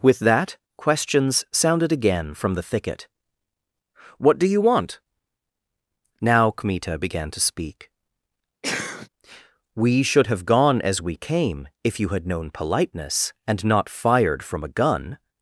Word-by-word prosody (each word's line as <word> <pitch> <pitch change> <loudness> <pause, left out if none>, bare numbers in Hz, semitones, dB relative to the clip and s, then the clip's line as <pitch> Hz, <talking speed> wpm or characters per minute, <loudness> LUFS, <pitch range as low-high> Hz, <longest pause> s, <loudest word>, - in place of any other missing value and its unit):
With 130 -1 +5
that 115 - +2 0.2
questions 145 -3 +2
sounded 165 0 +3
again 95 - 0
from 95 +4 -3
the 90 - -5
thicket. - - -6 1.1
"What 150 +5 +4
do 180 - +4
you 200 +2 +2
want?" 235 +3 +2 1.2
Now 115 -1 +4
Kmita 95 -6 -5
began 85 -4 -5
to - - -11
speak. 80 -4 -2 1.8
"We 120 +4 +3
should 135 0 +4
have 100 -7 -4
gone 125 0 +4
as 95 -2 -1
we 85 -1 -6
came 105 - -3 0.2
if 115 -1 -2
you 105 - -1
had 95 -3 -5
known 80 -4 -5
politeness - - -2
and 105 -3 -2
not 105 -3 +2
fired 120 0 +1
from - - -8
a - - -7
gun." - - -1
110 Hz, 135 wpm, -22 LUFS, 90-140 Hz, 1.8 s, With